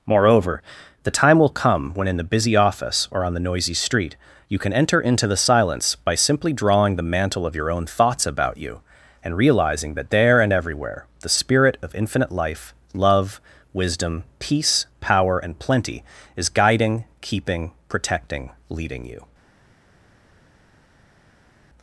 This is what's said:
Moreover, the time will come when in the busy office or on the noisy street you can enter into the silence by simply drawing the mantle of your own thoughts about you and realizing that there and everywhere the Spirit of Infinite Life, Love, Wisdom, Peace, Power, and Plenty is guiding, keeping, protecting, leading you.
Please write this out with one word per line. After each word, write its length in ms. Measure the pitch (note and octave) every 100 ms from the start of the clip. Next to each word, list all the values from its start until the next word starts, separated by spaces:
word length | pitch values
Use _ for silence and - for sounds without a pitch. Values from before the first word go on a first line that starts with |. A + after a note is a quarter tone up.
Moreover, 560 | - G#2+ G#2 A#2 F2+ D#2+ - - - _
the 80 | -
time 280 | - C#3+ D#3+
will 100 | D3
come 420 | - B2+ F2+ C#2
when 140 | F2+ F#2+
in 100 | F2+
the 60 |
busy 320 | E2+ A2 A2+
office 520 | G#2 G2+ - A#1 - -
or 120 | F#2+
on 100 | F2+
the 60 | F2
noisy 340 | F2 F2+ F2+
street 420 | E2+ - A#2 D#2+ - - - _
you 100 | G2+
can 140 | G2+
enter 260 | A2 D#3 E3+
into 280 | A#2+ A#2+ G#2+
the 100 | G2
silence 580 | - A#2+ F#2+ C2 - -
by 120 | -
simply 380 | E2+ - D3 E3+
drawing 420 | B2+ G#2 G2+ G#2
the 80 | F2+
mantle 420 | E2+ F2 F#2+ G2
of 100 | E2+
your 160 | D#2+ D#2
own 140 | F2
thoughts 400 | E2+ - A#2+ B2+
about 320 | - C#2+ C2 C2+
you 220 | C#2+ A1 _ _ _ _
and 140 | - E2+
realizing 560 | C#3 A2 D#2 D#2 D#2
that 200 | D2 C#2
there 300 | G#2+ A#2+ B2
and 120 | G#2+
everywhere 520 | F#2 E2 D2 B1 - - _
the 80 | F2
Spirit 480 | - - C3 C3+ -
of 120 | -
Infinite 380 | - A2 C3+ B2+
Life, 400 | F2+ D#2+ D#2+ - _ _
Love, 460 | F#2+ G2 G2 G2 - _ - _
Wisdom, 520 | F#2+ F#2 E2 F2 E2 - _
Peace, 480 | - D3 D3+ - - _
Power, 380 | - G2 F#2 F#2
and 200 | F2 E2
Plenty 440 | - C3 - A#1 - - - -
is 120 | F2
guiding, 560 | - G#2 A2+ A2 A2+ A2 _
keeping, 520 | - G2+ - F2 E2 _ _
protecting, 640 | - - E2+ - D2 C2 - _
leading 360 | E2 D#2+ B1+
you. 240 | B1 - - _ _ _ _ _ _ _ _ _ _ _ _ _ _ _ _ _ _ _ _ _ _ _ _ _